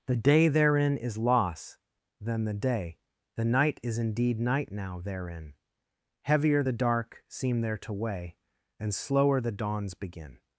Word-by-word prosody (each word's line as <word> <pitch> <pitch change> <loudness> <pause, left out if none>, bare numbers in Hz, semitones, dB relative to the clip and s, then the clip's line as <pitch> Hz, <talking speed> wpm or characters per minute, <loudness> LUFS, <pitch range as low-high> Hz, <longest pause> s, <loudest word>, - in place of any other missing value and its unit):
The 125 - +1
day 145 +7 +6
therein 145 -2 +4
is 115 -3 -6
loss 110 -8 0 0.4
than 110 0 -3
the 105 - -3
day, 105 -6 -2 0.4
The 115 - -2
night 130 +5 +3
is 115 -2 -4
indeed 115 +1 0
night 125 +5 0
now 95 -3 -7
therein: 85 -5 -8 0.7
Heavier 150 0 +3
the 130 -1 0
dark 120 -1 -1
seem 125 -3 -2
there 110 -1 -2
to 105 - -9
weigh, 100 -5 -6 0.4
And 105 -1 -3
slower 140 +3 +2
the 120 -1 -3
dawns 105 -2 -4
begin. 85 -9 -12
115 Hz, 155 wpm, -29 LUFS, 100-130 Hz, 0.7 s, day